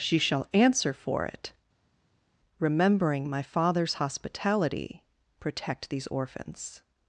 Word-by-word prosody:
She 165 - +3
shall 140 -3 +1
answer 255 +6 +5
for - - -3
it... - - -12 1.1
Remembering 160 -3 +3
my 140 0 -3
father's 170 +3 +1
hospitality 145 +3 -2 0.4
protect - - -6
these 135 -1 -5
orphans." 130 -1 -8
155 Hz, 100 wpm, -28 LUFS, 140-180 Hz, 1.1 s, answer